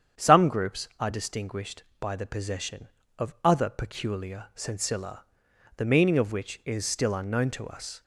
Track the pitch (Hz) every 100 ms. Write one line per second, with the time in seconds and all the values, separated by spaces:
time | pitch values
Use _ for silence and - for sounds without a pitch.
0 | _ _ - 165 170 113 95 - - _
1 | 107 107 - 113 98 98 98 - _ _
2 | 104 98 101 107 101 92 - 98 - _
3 | _ - 120 - 170 156 117 - 113 -
4 | 110 98 92 98 - - - 104 - 104
5 | 95 101 _ _ _ _ _ - 113 143
6 | 185 156 104 107 - - - 110 - -
7 | 117 95 98 113 127 - 113 - - -